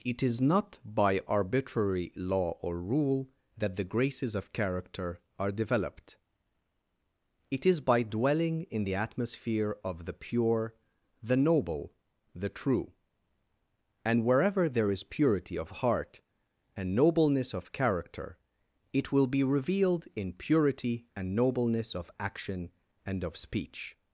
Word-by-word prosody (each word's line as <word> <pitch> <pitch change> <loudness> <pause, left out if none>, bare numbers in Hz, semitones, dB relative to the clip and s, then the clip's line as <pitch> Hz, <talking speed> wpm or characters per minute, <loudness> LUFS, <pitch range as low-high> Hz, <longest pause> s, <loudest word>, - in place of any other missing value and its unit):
It 125 +1 -3
is 125 -1 +1
not 195 +9 +3
by 100 -3 +2
arbitrary 100 -4 0
law 95 -2 -1
or 85 0 -4
rule 135 +6 0 0.3
that 105 -4 -2
the 100 - -1
graces 125 +4 0
of 100 -1 -6
character 90 -3 -4 0.2
are 100 +1 -1
developed. 110 +1 -2 1.3
It 135 +5 -3
is 180 -5 +5
by 120 -2 +4
dwelling 150 +9 +1
in 110 -2 -2
the 95 - -1
atmosphere 110 0 -2
of 85 -3 -6
the - - -6
pure, 115 -1 0 0.5
the 125 +3 +2
noble, 150 +2 +2 0.4
the 100 +3 -4
true. - - -1 1.1
And 115 +1 +3
wherever 165 - +4
there 115 -5 +2
is 100 0 -1
purity 105 -4 +1
of - - -8
heart - - 0 0.6
and 95 0 -3
nobleness 150 -2 +5
of - - -8
character, - - -2 0.6
it 135 +1 0
will 140 -1 +6
be 135 +2 +2
revealed 175 +6 +2
in 95 -4 -4
purity 125 - +1
and 95 -1 -5
nobleness 120 -2 +2
of 90 -2 -8
action 90 -3 -6 0.3
and 95 -1 -4
of 85 -3 -5
speech. - - -6
115 Hz, 130 wpm, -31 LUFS, 100-135 Hz, 1.3 s, will